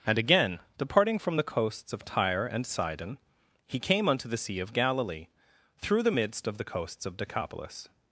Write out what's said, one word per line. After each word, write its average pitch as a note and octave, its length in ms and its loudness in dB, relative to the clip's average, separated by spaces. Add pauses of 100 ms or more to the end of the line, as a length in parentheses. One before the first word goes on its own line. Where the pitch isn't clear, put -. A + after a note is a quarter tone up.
And G#2+ 120 4
again, A2+ 420 4 (180)
departing G#3+ 420 4
from E3 180 0
the D3+ 80 2
coasts - 480 -2
of G#2+ 120 -8
Tyre F#2 420 2
and A#2+ 200 -4
Sidon, E2+ 520 -4 (480)
he B2+ 140 -4
came G3 280 2
unto C3 200 0
the A2+ 100 -2
sea F#2+ 220 -4
of G#2 140 -6
Galilee, A#2+ 540 0 (500)
through A3 240 2
the A3+ 100 4
midst A2+ 380 0
of G#2 100 -4
the G#2+ 60 -4
coasts - 420 -6
of F#2 100 -6
Decapolis. - 720 -6 (240)